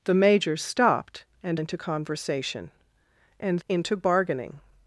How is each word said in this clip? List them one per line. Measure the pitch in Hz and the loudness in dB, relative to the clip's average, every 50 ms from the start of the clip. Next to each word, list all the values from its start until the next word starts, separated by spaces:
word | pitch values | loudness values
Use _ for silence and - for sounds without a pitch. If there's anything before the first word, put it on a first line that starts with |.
| _ | _
The | - 185 | 2 4
Major | 190 190 202 208 202 - 165 156 | 6 6 6 6 6 4 0 -4
stopped | 160 - - - - - 208 143 123 - - - - - _ _ _ - | -4 -6 -6 0 2 4 4 4 2 -2 -10 -18 -20 -20 _ _ _ -6
and | 185 170 | -4 -4
into | 160 156 160 - | -4 -4 -6 -6
conversation, | 165 - 185 156 156 151 151 151 147 - - 147 135 131 - - 117 87 80 _ _ _ _ _ _ _ _ _ _ _ _ _ _ | -8 -4 -4 -4 -4 -4 -6 -6 -6 -4 -4 -4 -2 -4 -6 -8 -8 -12 -12 _ _ _ _ _ _ _ _ _ _ _ _ _ _
and | - 196 180 175 - | -2 0 0 0 0
into | - 190 175 165 - 214 | 0 -2 -2 0 -2 -4
bargaining. | 190 - 185 175 190 190 170 147 127 117 - - 143 - _ _ _ _ | -2 2 2 2 2 2 0 -2 -4 -6 -10 -14 -18 -20 _ _ _ _